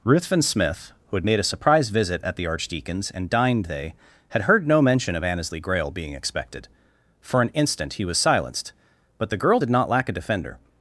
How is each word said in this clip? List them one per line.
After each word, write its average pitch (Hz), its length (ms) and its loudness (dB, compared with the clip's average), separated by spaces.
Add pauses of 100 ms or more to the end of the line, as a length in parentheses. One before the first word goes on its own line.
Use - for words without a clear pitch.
Ruthven 170 380 4
Smith, 92 520 -2 (140)
who 101 100 -4
had 90 100 -2
made 107 160 2
a - 20 -2
surprise 147 460 2
visit 101 340 -2
at 90 140 -4
the 87 100 -4
Archdeacon's 82 640 -6
and 92 180 -6
dined 120 360 2
they, 80 300 -8 (340)
had 110 140 -2
heard 185 220 4
no 151 160 6
mention 127 320 4
of 82 120 -2
Annesley 87 340 -4
Grayle 82 340 -2
being 80 200 -8
expected. - 560 -10 (500)
For - 220 0
an 117 80 2
instant 143 440 -2
he 104 120 -4
was 90 120 -2
silenced, 92 540 0 (460)
but 113 120 -4
the 107 60 -2
girl 190 240 2
did 139 140 0
not 123 180 2
lack 123 180 0
a 101 60 -6
defender. 85 460 -6 (220)